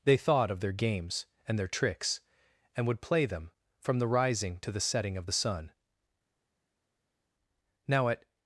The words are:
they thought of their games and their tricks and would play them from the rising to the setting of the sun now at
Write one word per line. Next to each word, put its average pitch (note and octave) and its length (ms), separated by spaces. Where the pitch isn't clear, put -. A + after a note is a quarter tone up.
they C#3 140
thought B2 340
of F#2 100
their G2+ 100
games G2 560
and A2 120
their F#2+ 80
tricks - 540
and A#2+ 120
would A#2+ 140
play D#3+ 240
them E2 260
from B2+ 200
the A#2+ 80
rising A2+ 520
to - 120
the G2+ 80
setting G2+ 380
of F2 100
the F2+ 80
sun E2+ 400
now C3+ 240
at - 160